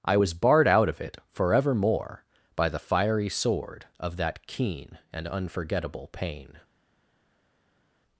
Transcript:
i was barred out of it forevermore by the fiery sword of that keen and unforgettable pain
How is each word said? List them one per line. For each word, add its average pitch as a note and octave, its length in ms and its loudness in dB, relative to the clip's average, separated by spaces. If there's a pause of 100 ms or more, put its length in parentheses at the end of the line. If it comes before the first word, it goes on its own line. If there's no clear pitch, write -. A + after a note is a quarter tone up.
i G2 140 2
was G2 200 4
barred C3 340 4
out F#2+ 200 6
of D2+ 120 -6
it - 160 -10 (120)
forevermore G#2 960 0 (300)
by E2 140 0
the D#2 100 -4
fiery G#2 500 0
sword - 580 -4 (120)
of F2 180 -6
that E2 300 -4
keen F#2 520 -6 (140)
and E2 140 -8
unforgettable F2 880 -4
pain D2 460 -8 (1600)